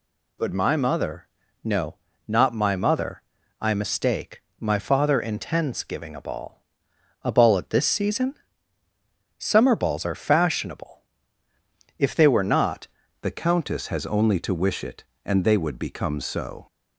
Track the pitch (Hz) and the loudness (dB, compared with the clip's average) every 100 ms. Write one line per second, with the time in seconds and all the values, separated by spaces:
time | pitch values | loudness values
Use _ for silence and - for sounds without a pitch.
0 | _ _ _ _ 110 95 101 156 127 156 | _ _ _ _ -4 0 0 2 0 0
1 | 87 82 _ _ _ _ 113 101 78 - | -2 -6 _ _ _ _ -2 0 -2 -8
2 | _ _ - 110 127 113 104 95 113 156 | _ _ -2 2 2 2 0 2 0 0
3 | - - _ _ _ _ 110 101 104 - | -4 -8 _ _ _ _ -2 -2 -2 -2
4 | 131 92 76 - _ _ 107 104 - 139 | -2 -2 -6 -20 _ _ -2 -2 2 0
5 | 147 139 113 104 - 170 151 113 - 78 | 2 0 0 -6 -2 -2 -2 -6 -8 -8
6 | 80 76 76 58 62 _ _ _ _ _ | -8 -10 -8 -10 -10 _ _ _ _ _
7 | _ _ 131 113 117 95 - 117 - - | _ _ 0 4 6 4 2 -2 0 -2
8 | 202 208 262 - _ _ _ _ _ _ | -4 -2 -4 -6 _ _ _ _ _ _
9 | _ _ _ _ - 214 262 185 82 76 | _ _ _ _ 2 4 4 2 0 0
10 | - - - 151 175 - - - - - | -4 -6 0 2 2 -2 -8 -12 -16 -20
11 | _ _ _ _ _ _ _ _ _ _ | _ _ _ _ _ _ _ _ _ _
12 | 139 - 151 117 95 151 98 82 - _ | 0 4 4 4 2 0 0 -4 -14 _
13 | _ _ 98 - 170 175 - 78 - 80 | _ _ -6 -2 0 0 0 -6 -4 -6
14 | 76 104 110 92 - 85 95 - 64 - | -2 2 2 2 0 0 0 -2 -8 -12
15 | _ _ - 98 90 107 78 64 76 - | _ _ 0 2 4 2 0 -4 -8 -4
16 | 82 73 - - 60 50 - _ _ | -2 -2 -4 -8 -8 -12 -18 _ _